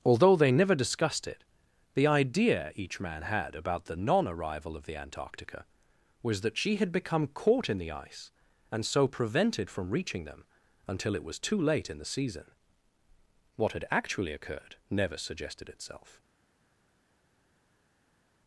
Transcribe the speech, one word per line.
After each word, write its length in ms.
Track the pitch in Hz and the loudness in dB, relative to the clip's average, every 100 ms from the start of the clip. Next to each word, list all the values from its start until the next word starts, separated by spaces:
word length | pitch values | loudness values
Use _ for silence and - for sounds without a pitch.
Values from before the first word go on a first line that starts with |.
Although 320 | 131 120 185 | 6 8 8
they 160 | 185 139 | 8 6
never 240 | 127 190 | 6 4
discussed 520 | 165 120 - 156 - - | 2 0 0 -2 -2 -8
it, 180 | - _ _ _ _ _ | -14 _ _ _ _ _
the 140 | - 147 | 2 4
idea 640 | 147 135 147 233 104 76 | 4 2 2 2 2 -2
each 240 | 90 90 - | -8 -10 -8
man 220 | 92 78 | -8 -8
had 300 | 85 104 71 | -2 -2 -2
about 320 | 76 85 87 | -6 -4 -4
the 100 | - | -4
non 320 | 87 107 190 131 | -4 2 2 0
arrival 480 | 82 80 76 80 | -4 -6 -6 -8
of 100 | 78 | -10
the 120 | 76 76 | -10 -10
Antarctica 680 | 69 - 65 - - - - _ _ _ _ _ | -10 -12 -12 -12 -14 -16 -18 _ _ _ _ _
was 180 | 120 101 | -4 -2
that 160 | 110 - | -2 -2
she 200 | 202 208 | -2 0
had 140 | 202 | 0
become 360 | 165 - 160 147 | 0 0 0 0
caught 420 | - - 254 - | 2 4 4 2
in 80 | 98 | -2
the 140 | 82 | -4
ice, 400 | 73 - - - _ _ _ _ | -8 -12 -18 -20 _ _ _ _
and 140 | 110 | -6
so 220 | 110 147 135 | 0 2 2
prevented 640 | - 117 127 226 220 95 | 2 0 2 2 0 -4
from 200 | - 90 | -4 -2
reaching 340 | 139 185 98 | -2 -2 -6
them 200 | 78 71 _ _ _ _ - | -8 -14 _ _ _ _ -8
until 280 | 95 113 95 | -4 -2 -2
it 80 | |
was 140 | 80 - | -4 -8
too 240 | - 214 | -2 0
late 300 | 151 151 - | 2 0 -2
in 80 | 76 | -10
the 60 | |
season. 400 | 76 - 135 90 - _ _ _ _ _ _ - _ _ _ - | -6 -4 -4 -6 -14 _ _ _ _ _ _ -20 _ _ _ -2
What 160 | 107 | 0
had 140 | - - | 0 -2
actually 420 | 240 - - 85 | -2 -2 -4 -4
occurred 440 | 73 - 73 - - _ | -6 -8 -10 -10 -20 _
never 280 | 101 95 76 | 0 0 -4
suggested 520 | - 85 71 - - | -10 -8 -10 -12 -16
itself. 480 | - - - - - _ _ _ _ _ _ _ _ _ _ _ _ _ _ _ _ _ _ _ _ _ _ | -14 -16 -16 -18 -20 _ _ _ _ _ _ _ _ _ _ _ _ _ _ _ _ _ _ _ _ _ _